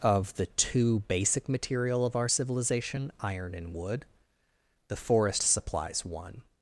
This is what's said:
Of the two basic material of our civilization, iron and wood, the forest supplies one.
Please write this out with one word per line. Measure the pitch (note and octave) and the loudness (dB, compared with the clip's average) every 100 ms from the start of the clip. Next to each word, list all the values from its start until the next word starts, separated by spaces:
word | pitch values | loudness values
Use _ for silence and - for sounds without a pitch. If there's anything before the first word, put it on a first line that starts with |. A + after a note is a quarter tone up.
Of | A2+ G2+ G2 | 4 4 2
the | - | -4
two | F#2 - - B2+ A#2 A2 | -2 0 2 2 4 2
basic | - F#2 G2+ C#3 - | 0 0 2 0 -2
material | C3 - B2+ B2 B2 | -4 -2 -2 0 0
of | B2 | 0
our | B2 A#2+ | 0 0
civilization, | - C3 B2+ A#2+ A#2+ - C3+ C3+ - | 0 0 -2 0 -2 -2 -6 -6 -6
iron | G#2 F#2+ F2+ | -6 -4 -6
and | F2+ E2+ | -8 -8
wood, | E2 F2+ B2+ - _ _ _ _ _ _ _ _ | -8 -4 -6 -8 _ _ _ _ _ _ _ _
the | G#2 | -8
forest | - A2+ G#2 - | 4 6 6 2
supplies | - - - D#2+ E2 - | 2 2 0 -4 -2 -6
one. | F2+ E2 F2 A#2+ - _ | -6 -10 -10 -16 -20 _